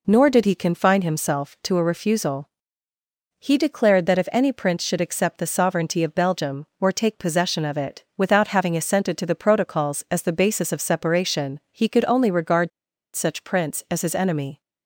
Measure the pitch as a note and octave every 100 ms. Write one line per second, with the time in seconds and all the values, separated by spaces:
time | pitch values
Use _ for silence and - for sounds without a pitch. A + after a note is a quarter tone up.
0 | - A3 C#4+ B3 G3+ F3+ F3 E3+ F#3+ G3
1 | E3+ D#3 - C#3+ C#3+ _ - F3+ E3+ E3+
2 | G#3 G#3+ D3+ C#3 D3+ _ _ _ _ _
3 | _ _ _ _ - C#4+ D#4 - A3 F#3
4 | E3+ F#3 F3+ A#3 C#4 B3 F#3+ E3+ - F3
5 | E3+ - F3 - E3 - F#3 F3 E3 F3
6 | D#3+ F3+ F3+ F3 C#3+ C#3 D3+ _ F#3+ -
7 | A3 _ F3 E3 F#3 - D3+ D3 C#3 -
8 | _ - F#3+ G3+ G#3 G3+ F3+ E3 - G3
9 | G3 E3+ E3+ E3+ - G#3+ F3+ D#3+ D3 C#3+
10 | - F3 - E3 G3 - F3 F#3 - E3
11 | E3 F3 F#3 - C#3 C#3 _ _ A3+ A#3+
12 | A#3 B3+ A#3+ F3 E3 E3+ F3 _ _ _
13 | _ - E3+ - - F#3 E3 - _ E3+
14 | E3+ - F#3+ D#3 C#3 D3 _ _